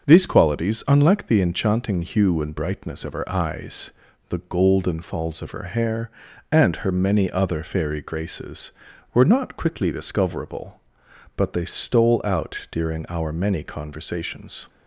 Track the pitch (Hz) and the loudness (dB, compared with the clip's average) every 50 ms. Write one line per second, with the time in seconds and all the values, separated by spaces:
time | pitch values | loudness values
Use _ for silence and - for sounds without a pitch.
0 | _ 147 156 190 185 - - 107 85 76 73 - 85 95 110 - - - 139 143 | _ 8 8 8 8 6 4 4 4 4 2 0 -2 -2 -2 -2 2 4 4 6
1 | 143 165 202 196 - - 117 101 92 87 87 - - 110 107 120 - - 98 87 | 6 4 4 2 0 2 2 2 2 2 0 0 0 0 0 0 -2 -2 -2 -2
2 | 82 - - 107 104 95 87 80 76 76 76 - 76 87 101 _ - - 76 - | -4 0 2 2 4 4 2 0 -2 -4 -4 -4 -4 -4 -4 _ -8 -10 -6 -6
3 | - 76 71 78 - - 92 92 85 78 78 85 85 87 - - - - _ _ | -6 -6 -6 -6 -6 -4 -2 -2 -2 -2 -4 -6 -8 -6 -6 -6 -6 -6 _ _
4 | _ _ _ _ _ _ - 85 _ _ - 87 95 95 95 95 90 92 82 82 | _ _ _ _ _ _ -6 -6 _ _ 0 4 4 4 4 4 2 -2 -4 -4
5 | 80 - - 85 82 82 78 - - - - - - 90 95 117 117 113 110 113 | -8 -6 -6 -4 -4 -4 -6 -8 -10 -10 -10 -10 -10 -6 -2 -2 -2 -2 -2 -4
6 | 117 - _ - - - - - _ _ - 160 139 95 82 - - 98 90 92 | -6 -8 _ -20 -20 -20 -20 -20 _ _ 4 4 4 4 2 -2 -2 -2 0 2
7 | 92 98 104 104 95 - - 92 98 87 90 78 78 - - 95 80 76 76 76 | 2 2 4 2 2 0 0 -2 0 0 -2 -6 -6 -4 -2 -2 -2 -2 -4 -6
8 | 71 - - 80 80 82 - - - - 73 - - - _ _ - - - - | -6 -6 -6 -6 -4 -6 -6 -6 -8 -8 -4 -4 -6 -6 _ _ -20 -20 -20 -20
9 | _ _ _ 117 131 151 233 269 262 - - - - 165 - - 107 85 69 73 | _ _ _ 4 6 6 4 2 0 -6 -10 -4 -4 -4 -2 0 -2 -2 -2 -2
10 | - - - 107 95 87 80 73 69 - - - - 98 - _ _ _ _ _ | -6 -2 0 0 0 0 -2 -6 -8 -8 -10 -10 -10 -12 -18 _ _ _ _ _
11 | _ _ - - - - _ - 98 - - 87 85 - - - - - - 117 | _ _ -20 -20 -20 -14 _ -2 -2 0 0 -4 -4 -2 -4 -4 -4 2 2 4
12 | 117 117 120 - - 101 95 82 76 - - - - _ - 85 82 80 80 80 | 4 4 2 2 0 -2 -2 -2 -2 -4 -10 -12 -12 _ -4 -4 -2 -2 -4 -6
13 | 76 - 85 85 80 78 78 82 95 104 95 78 69 - - 80 76 76 71 76 | -6 -6 -4 -4 -4 -2 -2 -2 -2 0 -2 -2 -4 -8 -10 -10 -10 -10 -10 -10
14 | - - 90 87 80 - - - - - - - - - _ _ _ | -6 -6 -6 -6 -6 -8 -10 -12 -12 -10 -10 -10 -10 -14 _ _ _